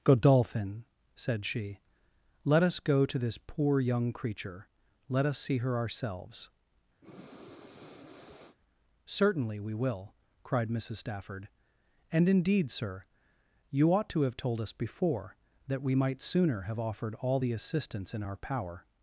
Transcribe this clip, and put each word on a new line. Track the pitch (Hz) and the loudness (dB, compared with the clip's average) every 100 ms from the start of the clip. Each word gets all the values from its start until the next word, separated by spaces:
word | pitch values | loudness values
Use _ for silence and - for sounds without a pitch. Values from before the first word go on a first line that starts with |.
'Godolphin!' | - 127 143 131 117 117 98 107 - _ _ | 6 8 8 8 4 -2 -6 -8 -14 _ _
said | - - 110 | -8 -4 -4
she, | 101 120 101 101 _ _ _ _ _ _ | -4 -6 -8 -12 _ _ _ _ _ _
'let | 143 156 | 2 4
us | 175 - | 4 0
go | - 139 | 2 4
to | 139 139 | 4 0
this | 120 - | -4 -6
poor | - - 143 139 | -10 -2 2 2
young | 123 120 120 | 2 0 0
creature | - 117 104 101 90 - _ _ _ - | -2 -6 -6 -10 -12 -18 _ _ _ -4
let | 127 143 | 0 0
us | 135 | -2
see | - 131 | -2 -2
her | 127 120 | 0 -2
ourselves.' | 113 - 113 92 104 - - _ _ _ _ _ - - - - - - - - - - - - - - - _ _ _ _ _ - | -2 -4 -6 -6 -12 -12 -14 _ _ _ _ _ -20 -20 -18 -18 -18 -18 -20 -18 -18 -18 -18 -18 -18 -20 -20 _ _ _ _ _ -10
'Certainly | - 202 165 113 104 | 2 2 2 -2 -4
we | 104 | -6
will,' | 107 127 98 98 _ _ _ | -2 -2 -2 -10 _ _ _
cried | - 127 110 | -2 0 0
Missus | 117 - 110 | -2 -4 -8
Stafford; | - 101 - 95 101 _ _ _ _ _ _ | -6 -8 -10 -12 -14 _ _ _ _ _ _
'and | 165 175 | 4 6
indeed, | 190 175 202 151 | 6 4 2 0
Sir, | - 104 92 - _ _ _ _ _ _ | -4 -6 -8 -16 _ _ _ _ _ _
you | 139 160 | 2 4
ought | 190 214 | 4 2
to | 165 | 0
have | 135 | 0
told | - 131 113 | 0 -2 -2
us | 110 | -4
before, | - 117 - 175 113 95 - _ _ - | -6 -8 -2 -2 -2 -6 -20 _ _ -6
that | 131 | -4
we | 135 | 2
might | 131 131 131 | 2 2 -2
sooner | - 180 175 107 | 0 2 2 2
have | 92 113 | -4 -4
offered | 113 104 113 104 | -4 -2 -6 -4
all | 127 131 | 0 0
the | 127 | 0
assistance | 113 - 156 - 101 95 | -2 -2 -4 -2 -6 -6
in | 110 | -6
our | 101 98 | -6 -8
power.' | - 135 90 87 _ _ | -4 -4 -4 -10 _ _